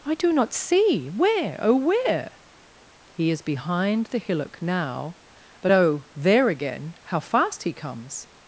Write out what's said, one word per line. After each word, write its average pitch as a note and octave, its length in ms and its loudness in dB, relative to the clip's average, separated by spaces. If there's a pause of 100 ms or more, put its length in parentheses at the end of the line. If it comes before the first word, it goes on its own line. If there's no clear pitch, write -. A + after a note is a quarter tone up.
"I D4+ 120 -2
do E4+ 180 2
not C#4 180 2
see! E4 580 2
where, C#4+ 520 0
oh A3+ 140 4
where?" C#4+ 640 0 (760)
"He E3 160 0
is D#3+ 140 -2
behind F3 640 -2
the B3+ 100 -4
hillock E3+ 420 -4
now, D#3+ 580 -4 (440)
but F#3 100 2
oh, E3+ 360 4 (100)
there G3 320 4
again! C#3+ 560 -4
How E3+ 160 -4
fast D4 440 0
he F3 100 -2
comes!" B2 560 -12 (200)